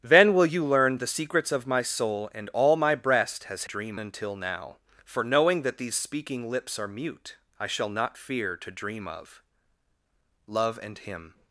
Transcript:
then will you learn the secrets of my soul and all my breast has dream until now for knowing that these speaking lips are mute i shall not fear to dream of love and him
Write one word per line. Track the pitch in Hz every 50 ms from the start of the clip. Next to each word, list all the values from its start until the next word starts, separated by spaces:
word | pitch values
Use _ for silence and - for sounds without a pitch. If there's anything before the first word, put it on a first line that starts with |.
then | - 120 156 175 208 208 196
will | 185 175
you | 160 156 180 156
learn | 143 139 135 131 131 131
the | 127 123
secrets | 120 - - 160 151 - 165 - -
of | 151 131 120
my | 131 127 127
soul | 120 - - - 120 110 104 104 104 104 -
and | 110 104 -
all | - 113 131 143 160
my | 160 151 151 151
breast | 127 - 131 131 117 107 - - - -
has | - 98 92 -
dream | - - 101 107 110 104 98
until | 107 104 - - 107 104 101
now | 98 92 92 90 87 - 67 - _ _ _ _ _ _
for | - - 127 117
knowing | 117 131 147 156 170 185 170 131
that | 131 120
these | - 127 120 107
speaking | - - - - 151 151 - 135 123 120 113
lips | 123 127 - - - -
are | 104
mute | 101 101 110 151 160 - - _ - - _ _ _ _ _
i | 107
shall | 101 - - 113 104
not | 101 110 117 123 -
fear | - - - 135 123 107 95 90
to | - - -
dream | 95 - 104 101 110 110 98
of | 87 82 82 73 - - - _ _ _ _ _ _ _ _ _ _ _ _ _ _ _ _ _ _ _ _ _
love | - 107 110 113 113 113 113
and | - 107 107 -
him | - 107 95 85 82 80 _ _ _ _